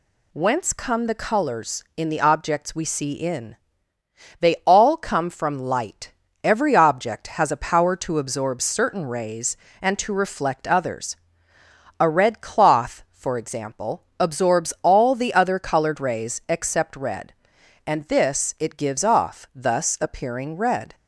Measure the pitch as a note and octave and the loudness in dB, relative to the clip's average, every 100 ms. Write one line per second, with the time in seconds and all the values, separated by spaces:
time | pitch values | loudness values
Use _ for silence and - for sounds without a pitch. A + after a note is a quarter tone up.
0 | _ _ _ D3 F#3 D4+ - - - A3+ | _ _ _ -2 0 2 -2 -8 -4 -2
1 | A#3 A3 - G#3+ D3+ A#2 - - _ - | -2 -6 -2 0 0 -6 -8 -12 _ -6
2 | D#3+ D#3 D3 D#3 D#3+ D3 - D#3+ D#3 - | -4 2 4 2 0 -4 -4 -8 -6 -6
3 | C#3+ C#3+ E3 D#3 A2 A#2+ _ _ _ _ | -6 -4 -6 -6 -10 -18 _ _ _ _
4 | _ _ - _ E3+ - - F#3+ B3 D#4 | _ _ -20 _ 2 2 6 8 6 2
5 | - F#3 F3 - D3+ C#3+ B2+ B2+ A2 - | -2 -2 -2 -4 -4 -4 -2 -4 -4 -12
6 | - _ _ _ E3+ G#3+ D4+ G#3+ D#3 C3 | -20 _ _ _ 0 2 4 6 6 4
7 | A#2+ G#2 - - D3+ D3+ - E3+ F3 F#3 | -8 -10 -10 -4 -2 -2 0 2 2 -2
8 | - D#3 C3+ C3+ C3+ B2 - - B3 G3 | -4 -4 -4 -4 -4 -4 -4 -2 -2 -4
9 | C#3 A#2+ A2 A2+ A#2+ - _ _ F#3 G3+ | -6 -6 -8 -6 -8 -8 _ _ -2 -2
10 | - G3 G3 - C#3 - - F3+ D3+ E2 | -4 -4 -4 -2 -4 -4 0 0 0 -8
11 | - - _ _ _ _ _ _ - _ | -12 -14 _ _ _ _ _ _ -20 _
12 | E3 D#3+ G#3+ G#3+ - - F#3+ B2+ A#2+ - | 2 4 2 0 -6 6 6 6 2 -14
13 | - _ C#3 B2 A2 A#2 A2 - G#2+ D#3+ | -20 _ -6 -6 -6 -10 -10 -8 -8 -8
14 | _ _ F3 D3 F3+ F3+ E3 - E3+ G3 | _ _ -4 2 4 4 2 -2 4 6
15 | A#3+ B3 B3 F#3 F#3 F#3 - E3 D#3 D3+ | 4 2 2 2 2 -2 0 0 0 -2
16 | C3+ A2+ A2+ - - E3 - E3+ D#3 C#3 | -4 -4 -6 -8 -4 -4 -2 -2 -2 -6
17 | C3 F#2+ - _ _ _ _ _ - D#3 | -8 -8 -12 _ _ _ _ _ -6 -6
18 | D3 C#4 C#3+ C#3+ - - D#3 - C#3+ C3+ | -2 0 0 -2 -6 -4 -6 -4 -4 -2
19 | G#3 G#3 E2 - - C3+ B2+ A#2+ - - | 2 2 0 -10 -20 -4 -2 0 -2 -4
20 | D#3 - C3+ A#2+ C#3 D#3+ A#3 G3+ A2 - | -6 -6 -8 -8 -8 -4 -2 -2 -6 -20